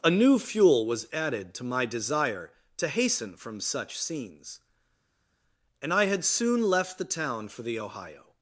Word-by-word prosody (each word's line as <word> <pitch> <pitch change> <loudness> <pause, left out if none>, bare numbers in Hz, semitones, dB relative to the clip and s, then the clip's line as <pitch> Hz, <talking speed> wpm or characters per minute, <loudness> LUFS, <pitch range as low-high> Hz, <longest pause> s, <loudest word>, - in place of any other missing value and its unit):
"A 165 - +7
new 245 +9 +6
fuel 195 - +5
was 115 -1 -3
added 150 - -4
to - - -10
my 125 0 -1
desire 150 - -2 0.3
to - - -1
hasten 120 - 0
from 110 -3 -12
such - - -4
scenes; 120 - -7 1.2
and 155 +6 -2
I 205 +1 +5
had 195 -3 -1
soon 235 0 +3
left 185 -2 +1
the 185 - -4
town 140 -12 -4
for 115 +4 -14
the 115 -1 -5
Ohio. 105 -2 -12
150 Hz, 165 wpm, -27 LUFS, -, 1.2 s, A